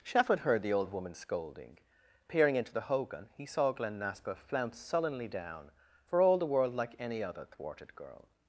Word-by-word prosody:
Shefford 245 Hz, -7 st, +4 dB
heard 115 Hz, -8 st, +3 dB
the 105 Hz, -1 st, 0 dB
old 100 Hz, -1 st, +1 dB
woman 90 Hz, -3 st, -7 dB
scolding. 80 Hz, -, -8 dB, 0.5 s
Peering 150 Hz, -4 st, +5 dB
into 120 Hz, -3 st, -1 dB
the 110 Hz, -, -2 dB
hogan, 130 Hz, -6 st, -3 dB
he 140 Hz, -, -11 dB
saw 140 Hz, -2 st, +2 dB
Glen 105 Hz, -4 st, -5 dB
Naspa 100 Hz, -1 st, -5 dB
flounce 120 Hz, -2 st, -4 dB
sullenly 145 Hz, -5 st, -2 dB
down, 80 Hz, -6 st, -9 dB, 0.3 s
for 175 Hz, +1 st, +4 dB
all 185 Hz, 0 st, +8 dB
the 170 Hz, -, 0 dB
world 130 Hz, -4 st, +2 dB
like 120 Hz, -1 st, -3 dB
any 115 Hz, -2 st, -5 dB
other -, -, -7 dB
thwarted -, -, -12 dB
girl. -, -, -17 dB
120 Hz, 185 wpm, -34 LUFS, 100-140 Hz, 0.5 s, all